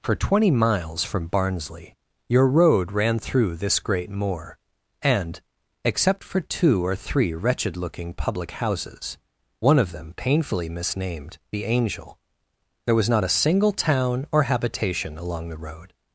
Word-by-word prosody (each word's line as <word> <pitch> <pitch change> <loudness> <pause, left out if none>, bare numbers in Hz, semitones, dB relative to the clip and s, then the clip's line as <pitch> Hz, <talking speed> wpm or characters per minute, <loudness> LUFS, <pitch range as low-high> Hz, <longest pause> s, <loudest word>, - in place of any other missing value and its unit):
For - - +1
twenty 205 +1 +3
miles 100 - +1
from 85 -4 -4
Barnsley 95 -4 -3 0.3
your 130 +2 +5
road 135 - +5
ran 110 +3 +1
through 110 -7 0
this 100 +4 +2
great 90 -3 -2
moor, 100 -4 -5 0.5
and, 100 - +1 0.5
except 190 +1 +2
for 190 - -2
two 145 - +2
or 95 +2 -1
three 100 - -1
wretched 105 0 -1
looking 85 0 -7
public - - -4
houses - - -5 0.4
one 140 +6 +6
of 110 -10 +2
them 80 0 -13
painfully 130 - 0
misnamed 85 -2 -5
"The 105 0 -4
Angel" 115 -2 -2 0.7
there 115 - +4
was 110 0 +2
not 110 -4 +3
a 95 - -2
single 190 - +4
town 130 -7 0
or 150 0 +5
habitation 115 - -2
along 85 -1 -6
the 80 - -9
road. 80 +3 -13
100 Hz, 150 wpm, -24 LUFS, 85-125 Hz, 0.7 s, one